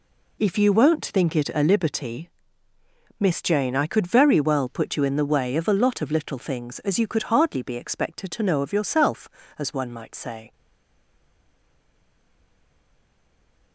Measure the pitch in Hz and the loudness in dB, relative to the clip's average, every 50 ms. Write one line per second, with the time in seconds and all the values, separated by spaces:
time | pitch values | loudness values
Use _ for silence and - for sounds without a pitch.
0 | _ _ _ _ _ _ _ _ 220 185 - 214 208 208 190 220 240 320 339 - | _ _ _ _ _ _ _ _ 0 0 2 4 4 4 6 6 6 6 4 2
1 | - - - 190 180 160 - 160 143 - - 151 147 160 196 202 175 147 - - | -2 -2 0 2 2 2 2 0 0 0 0 0 2 4 2 2 2 -2 -2 -4
2 | 147 117 117 127 170 _ _ _ _ _ _ _ _ _ _ _ _ _ _ _ | -8 -6 -8 -8 -10 _ _ _ _ _ _ _ _ _ _ _ _ _ _ _
3 | _ _ _ _ 202 185 170 - - - 170 143 135 127 123 135 147 160 - 220 | _ _ _ _ 0 2 2 0 0 0 0 2 2 0 0 0 -2 0 0 -2
4 | 180 175 - 247 294 294 240 156 139 156 151 147 135 123 _ - 156 - - 156 | -2 2 4 4 6 6 4 4 4 2 2 2 0 -2 _ -4 -4 -2 0 0
5 | 143 135 139 147 147 143 147 143 127 127 127 156 165 - 202 196 233 254 240 - | 0 0 2 0 0 2 0 0 0 0 -2 -2 0 0 2 2 2 0 0 -2
6 | 160 135 151 156 - - 147 120 - - 139 123 120 120 - - - 202 185 - | -4 -2 -2 -2 -2 -4 -10 -8 -6 -6 -6 -6 -6 -10 -12 -6 -6 -2 0 0
7 | 226 - - 226 - - 226 254 330 311 - 131 123 - 123 120 - - - - | -2 0 -2 -6 -2 0 2 2 2 2 -2 -6 -6 -4 -8 -8 -6 -8 -4 -4
8 | 147 - - - - 175 - - 214 196 160 139 139 143 - 208 208 - - 311 | -4 -6 -6 -10 -10 -10 -6 -4 -2 0 0 0 -2 -2 -2 -4 -2 0 0 2
9 | 302 156 113 - - - _ - - - - - 147 - - 135 127 120 120 117 | 2 2 0 -4 -12 -20 _ -20 -20 -20 -10 -8 -8 -6 -4 -4 -6 -6 -8 -12
10 | 113 110 - - - 131 113 113 113 110 _ _ _ _ _ _ _ _ _ _ | -12 -10 -10 -10 -8 -8 -10 -12 -14 -18 _ _ _ _ _ _ _ _ _ _
11 | _ _ _ _ _ _ _ _ _ _ _ _ _ _ _ _ _ _ _ _ | _ _ _ _ _ _ _ _ _ _ _ _ _ _ _ _ _ _ _ _
12 | _ _ _ _ _ _ _ _ _ _ _ _ _ _ _ _ _ _ _ _ | _ _ _ _ _ _ _ _ _ _ _ _ _ _ _ _ _ _ _ _
13 | _ _ _ _ _ _ _ _ _ _ _ _ _ _ | _ _ _ _ _ _ _ _ _ _ _ _ _ _